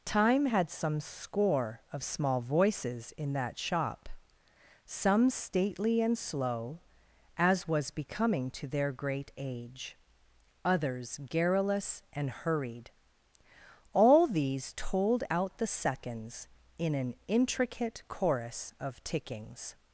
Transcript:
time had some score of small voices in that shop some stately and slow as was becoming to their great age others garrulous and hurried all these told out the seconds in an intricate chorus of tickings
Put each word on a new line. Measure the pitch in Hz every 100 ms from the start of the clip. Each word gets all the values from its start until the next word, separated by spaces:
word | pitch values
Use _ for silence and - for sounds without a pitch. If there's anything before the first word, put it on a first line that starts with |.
time | - 208 214 269
had | 285 220 170
some | - 156 151
score | - - - 196 208 143 113 117 _
of | 143
small | - - 143 127
voices | 120 151 202 - 160 120 110 -
in | 143
that | 139 123 -
shop | - 170 131 - - - _ _ _ _ - - -
some | - 196 208 254
stately | - - 185 196 - 220 226
and | 226 233
slow | - 147 127 120 117 165 _ _ _ _ _ -
as | 175 185 -
was | 156 143
becoming | - 143 - 233 160 127
to | - 135
their | 143 143
great | 131 139 135 139 -
age | 139 120 120 131 - - _ _ _ _ _ _
others | 175 180 143 127 120 - 135
garrulous | 160 175 190 196 202 - - _
and | 147 139
hurried | - 165 156 127 117 120 _ _ _ _ _ _ - - - _
all | 180 226 302 339
these | 175 135 135 - -
told | - 190 202 240 -
out | 170 190 -
the |
seconds | 220 - - 131 127 113 110 - - - - -
in | 165
an | 143 127 - -
intricate | 226 254 - 247 - 233 - _
chorus | - 180 127 117 - - _
of | 143 -
tickings | - 160 - 110 110 - - - _